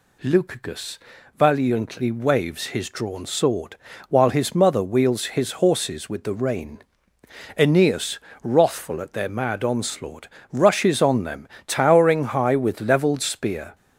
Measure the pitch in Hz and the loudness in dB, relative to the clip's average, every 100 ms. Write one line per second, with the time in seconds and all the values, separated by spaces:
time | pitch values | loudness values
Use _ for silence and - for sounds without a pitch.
0 | _ _ 127 180 185 123 - - - - | _ _ 0 0 0 -12 -12 -10 -14 -16
1 | - - _ _ 151 143 127 117 107 - | -20 -20 _ _ 2 4 0 0 -2 -4
2 | 120 117 127 135 85 82 - 110 92 - | -4 -2 0 0 -2 -8 -8 -6 -6 -8
3 | 110 92 90 - 151 104 78 - - - | -8 -8 -8 -2 0 0 -8 -18 -20 -20
4 | - 135 127 147 131 175 190 127 92 123 | 0 4 4 2 -2 2 2 2 0 2
5 | 131 117 - - 123 - 180 160 - 78 | 2 0 -4 -4 -4 0 2 2 -4 -10
6 | - 104 - 101 131 107 73 73 _ _ | -10 -8 -6 -4 -4 -4 -8 -16 _ _
7 | _ _ _ - - - 147 165 175 90 | _ _ _ -20 -14 0 4 6 4 2
8 | - - - - 120 139 165 - - 80 | -6 -10 -16 -12 0 2 2 0 -10 -8
9 | 95 110 98 104 127 101 120 120 107 - | -8 -6 -6 -4 -6 -4 -2 -2 -4 -8
10 | 73 78 - - - 127 196 - 196 135 | -14 -14 -20 -20 -10 4 4 4 0 4
11 | 147 127 82 71 - - - - 135 170 | 2 2 -2 -10 -14 -20 -8 0 4 6
12 | 165 160 127 135 123 139 120 - 110 135 | 6 2 -2 -2 0 2 0 -2 0 2
13 | 147 147 - - 110 82 78 - _ | 2 -2 -6 -4 -6 -6 -10 -18 _